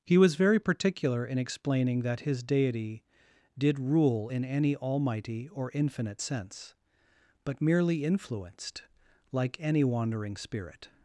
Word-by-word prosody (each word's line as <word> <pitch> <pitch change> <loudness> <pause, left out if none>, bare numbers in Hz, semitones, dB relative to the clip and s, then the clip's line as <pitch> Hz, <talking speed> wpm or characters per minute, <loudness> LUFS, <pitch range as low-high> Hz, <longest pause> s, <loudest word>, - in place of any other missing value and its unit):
He 175 - +6
was 185 -4 +8
very 200 +5 +6
particular 175 -10 0
in 130 +1 -4
explaining 125 -1 0
that 120 -1 -3
his 135 -2 -2
deity 120 -5 0 0.5
did 145 +1 +2
rule 130 -5 +2
in 125 +1 -3
any 145 +2 +1
almighty 130 -2 -3
or 130 -2 -6
infinite 130 -8 -2
sense; 115 -10 -7 0.7
but 140 +1 -6
merely 165 -1 +3
influenced, 120 - -4 0.5
like 130 -1 -1
any 155 -2 +2
wandering 115 -4 -1
spirit. - - -10
130 Hz, 130 wpm, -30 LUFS, 120-150 Hz, 0.7 s, was